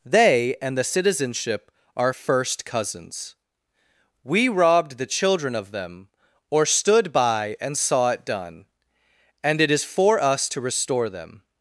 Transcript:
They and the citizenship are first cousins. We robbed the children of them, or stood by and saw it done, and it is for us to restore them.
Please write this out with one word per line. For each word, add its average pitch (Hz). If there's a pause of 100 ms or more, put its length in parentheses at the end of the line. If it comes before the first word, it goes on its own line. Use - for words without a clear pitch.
They 131
and 131
the 127
citizenship 135 (240)
are 127
first -
cousins. - (880)
We 208
robbed 170
the 127
children 160
of 101
them, 92 (420)
or 151
stood 202
by 110
and 143
saw 123
it -
done, 90 (760)
and 151
it 151
is 147
for 190
us 139
to 135
restore 123
them. 85 (180)